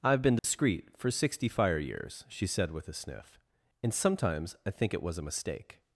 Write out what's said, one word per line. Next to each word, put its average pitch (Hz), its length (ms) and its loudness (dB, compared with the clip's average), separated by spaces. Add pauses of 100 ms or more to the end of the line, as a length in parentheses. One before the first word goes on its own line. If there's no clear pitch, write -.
"I've 131 200 4
been 131 120 8
discreet - 600 0
for 127 140 0
sixty - 360 -2
fire 95 300 4
years," 55 500 -6
she - 200 -4
said 90 240 0
with 80 180 -8
a 78 40 -10
sniff, - 440 -12 (460)
"and 117 100 0
sometimes 85 600 0 (100)
I 95 60 -2
think 107 240 -2
it - 80 -6
was 87 160 -4
a 76 80 -8
mistake!" - 560 -8 (120)